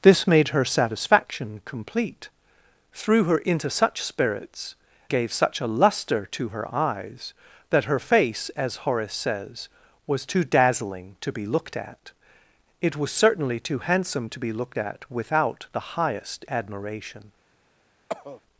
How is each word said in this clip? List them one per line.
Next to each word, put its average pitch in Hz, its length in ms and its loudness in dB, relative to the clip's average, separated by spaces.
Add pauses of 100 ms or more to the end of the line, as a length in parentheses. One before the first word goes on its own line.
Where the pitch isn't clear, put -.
This 196 220 8
made 156 240 6
her 135 160 2
satisfaction 110 960 0
complete, - 680 -6 (640)
threw 220 340 2
her 165 120 4
into 160 320 0
such - 320 2
spirits, - 760 -4 (340)
gave 120 240 0
such - 280 0
a 123 60 -4
lustre 113 680 2
to 120 180 -6
her 107 240 -8
eyes, 117 580 -4 (380)
that 139 140 4
her 135 140 0
face, 151 560 2
as 135 220 -4
Horace 113 380 -2
says, 107 540 -6 (380)
was 139 200 -2
too 180 180 0
dazzling 104 760 2
to 104 100 -4
be 104 140 -6
looked 143 280 -4
at; - 360 -12 (720)
it 165 140 0
was 147 140 -2
certainly 151 480 2
too 135 200 -4
handsome 165 500 -2
to 127 100 -12
be 117 140 -4
looked 120 260 -6
at 104 320 -6
without 127 640 -2
the - 220 -6
highest 139 540 -4
admiration. 104 840 -8 (1300)